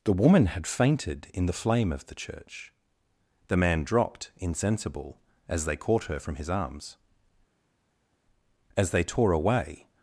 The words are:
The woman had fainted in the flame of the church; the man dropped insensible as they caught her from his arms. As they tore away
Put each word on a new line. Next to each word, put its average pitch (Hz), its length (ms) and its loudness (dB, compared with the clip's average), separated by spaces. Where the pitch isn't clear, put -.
The 107 100 2
woman 127 340 6
had 80 180 -6
fainted 123 640 0
in 90 140 -2
the 87 160 -4
flame 113 320 2
of 69 140 -8
the - 80 -16
church; - 580 -14
the 95 80 4
man 85 260 4
dropped - 520 0
insensible 82 840 -4
as 82 180 -4
they 76 120 -2
caught 110 280 0
her 76 140 -4
from 76 180 -8
his 76 120 -8
arms. 73 480 -6
As 98 140 2
they 87 140 2
tore 107 280 2
away 82 540 0